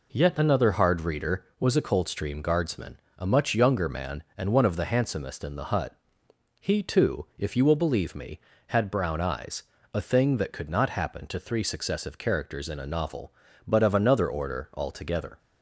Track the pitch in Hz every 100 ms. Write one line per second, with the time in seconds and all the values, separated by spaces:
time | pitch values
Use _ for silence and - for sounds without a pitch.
0 | _ 113 175 - 156 135 117 95 90 87
1 | 82 73 78 92 _ _ 127 135 - 98
2 | 92 - 76 73 78 85 85 - - -
3 | _ _ 92 131 - 107 123 120 82 65
4 | 67 73 - - 98 123 113 85 80 120
5 | 117 80 67 - 73 73 78 98 64 _
6 | _ _ _ _ _ _ - 208 - 202
7 | 101 65 - - 101 120 139 151 165 117
8 | 85 76 - 80 _ _ _ 120 101 101
9 | 87 80 87 73 - - _ _ _ 107
10 | - 127 139 127 - - 76 90 131 -
11 | 78 64 - 90 - 117 107 - - 85
12 | - - - 90 71 71 69 73 67 82
13 | 78 64 - _ _ _ - 110 107 98
14 | 107 131 80 71 69 64 65 - 69 -
15 | 80 85 76 - _ _